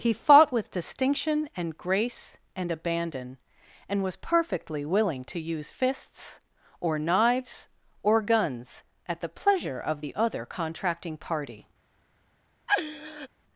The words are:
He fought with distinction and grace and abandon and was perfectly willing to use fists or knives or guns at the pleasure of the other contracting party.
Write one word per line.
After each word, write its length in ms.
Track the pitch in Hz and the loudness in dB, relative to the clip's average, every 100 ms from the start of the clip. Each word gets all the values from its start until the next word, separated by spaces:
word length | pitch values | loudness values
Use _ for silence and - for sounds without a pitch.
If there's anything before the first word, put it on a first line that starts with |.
He 120 | 233 | 0
fought 380 | - - 285 320 | 0 8 10 10
with 200 | 240 - | 2 -2
distinction 760 | 185 - - 262 285 320 302 302 | -6 -6 -2 0 0 0 -2 -2
and 220 | - 170 - | -4 -6 -4
grace 580 | 175 190 240 - - - _ | 0 0 0 -4 -16 -20 _
and 160 | - 175 | -6 -4
abandon 680 | 160 170 170 170 135 123 127 _ _ - - - | -2 -2 -2 -2 -6 -8 -12 _ _ -20 -20 -4
and 160 | 202 | -2
was 120 | 190 | 0
perfectly 680 | - - 339 330 170 - 151 | -4 0 0 2 -4 -4 -6
willing 400 | 147 190 208 131 | 0 2 2 -2
to 140 | 127 175 | -6 -8
use 320 | 160 160 147 | -4 -6 -6
fists 680 | - 254 269 - - - - _ _ _ _ | -2 -2 -2 -12 -18 -16 -18 _ _ _ _
or 180 | 170 151 | -2 0
knives 720 | 156 185 233 247 254 - - _ _ _ | 2 2 4 2 -4 -16 -18 _ _ _
or 220 | 208 220 | 2 2
guns 580 | 208 226 180 120 127 - _ _ - | 4 2 2 -4 -10 -18 _ _ -8
at 140 | 170 | -6
the 80 | 165 | -6
pleasure 500 | - - 381 190 127 | 0 2 2 0 -4
of 220 | - 147 | -4 -4
the 160 | 147 | -4
other 300 | - 226 135 | 0 0 0
contracting 720 | - - 160 160 185 170 170 156 | -6 -4 -4 -2 -4 -4 -8 -10
party. 520 | - 156 143 110 - _ _ _ _ _ _ _ _ _ - - 311 302 311 302 277 _ _ | -4 -4 -4 -12 -18 _ _ _ _ _ _ _ _ _ -2 -2 -2 -12 -14 -14 -14 _ _